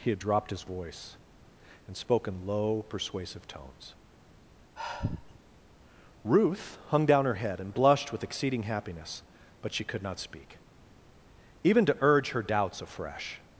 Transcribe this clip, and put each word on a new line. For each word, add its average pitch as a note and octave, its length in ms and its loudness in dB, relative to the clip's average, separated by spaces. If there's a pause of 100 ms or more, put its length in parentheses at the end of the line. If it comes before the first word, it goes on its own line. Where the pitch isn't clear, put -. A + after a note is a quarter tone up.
He - 80 2
had G2+ 100 0
dropped G#2 320 2
his F#2+ 120 -6
voice; F2+ 560 -12 (680)
and F#2+ 80 -14
spoke - 320 0
in F#2 200 -8
low, G#2+ 360 0
persuasive - 640 -8
tones. - 500 -18 (2250)
Ruth F3 640 2
hung D3+ 200 4
down C#3 200 6
her A#2+ 80 2
head, G2 260 -4
and G2 120 -8
blushed C3 380 6
with A2 140 -4
exceeding B2+ 400 -2
happiness; G2 580 -6 (380)
but - 120 -6
she - 120 -6
could G2 180 -6
not F#2+ 160 -6
speak, - 400 -16 (1040)
even G#3 220 6
to D3 160 4
urge C#3+ 300 6
her A#2+ 120 0
doubts G#2 380 0
afresh. - 600 -10 (180)